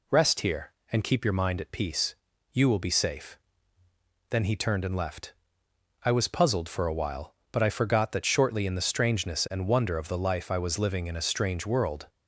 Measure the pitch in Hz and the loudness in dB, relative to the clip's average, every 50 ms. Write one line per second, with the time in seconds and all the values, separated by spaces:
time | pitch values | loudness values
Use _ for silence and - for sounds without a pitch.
0 | _ _ - 151 156 - - - - 98 80 73 - - _ _ _ _ - 113 | _ _ 4 4 4 4 0 0 0 -2 -2 -2 -6 -12 _ _ _ _ -2 -2
1 | - - 131 117 - 107 95 95 92 92 92 87 - _ - - 104 85 78 - | 2 2 0 2 2 0 2 2 2 0 0 -2 -6 _ -4 -4 -4 -2 -2 -2
2 | - - - _ _ _ _ _ _ _ _ 127 135 131 113 92 - 92 - - | -4 -4 -6 _ _ _ _ _ _ _ _ 2 4 4 4 2 0 0 0 0
3 | - 85 73 73 - - - _ _ _ _ _ _ _ _ _ _ _ _ _ | 0 -2 -4 -8 -14 -18 -20 _ _ _ _ _ _ _ _ _ _ _ _ _
4 | _ _ _ _ _ _ - 117 104 95 110 - - 113 104 98 90 92 92 92 | _ _ _ _ _ _ -2 0 2 0 0 0 0 0 0 0 0 -2 -2 -2
5 | 85 76 - - - - _ _ _ _ _ _ _ _ _ _ _ _ _ _ | -2 -4 -6 -12 -16 -18 _ _ _ _ _ _ _ _ _ _ _ _ _ _
6 | - 123 120 123 110 - - - 175 151 107 87 82 - - - 90 82 80 80 | 0 2 2 2 2 0 2 2 2 4 4 -2 -4 -4 -4 -2 -2 0 0 -2
7 | 76 73 69 67 78 - _ _ _ _ - 117 110 107 - - 120 101 117 110 | -2 -4 -4 -8 -10 -12 _ _ _ _ 0 2 2 2 2 0 0 2 4 2
8 | 110 - - 95 - - - - 135 127 110 107 101 95 92 90 - - - - | 2 2 -2 -2 0 2 4 4 4 4 2 -2 -2 0 0 0 -2 -2 0 0
9 | 120 117 117 101 - 92 82 - - - 92 95 92 95 117 127 120 98 85 80 | 2 2 2 0 -2 -4 -4 -4 -4 -2 -2 -4 0 2 2 2 2 0 -2 -4
10 | 80 - 92 87 92 95 92 87 - - 92 90 90 87 85 - 104 101 95 92 | -2 -4 -4 -2 0 0 -2 -2 -2 -2 -2 -2 -2 -2 0 0 0 0 0 -2
11 | 87 85 85 82 - - - - 110 95 90 85 - 104 117 131 110 80 73 73 | -4 -4 -4 -4 -4 -4 -2 0 0 -2 -2 -4 -2 -2 0 0 0 0 -2 -6
12 | - - _ _ _ | -12 -16 _ _ _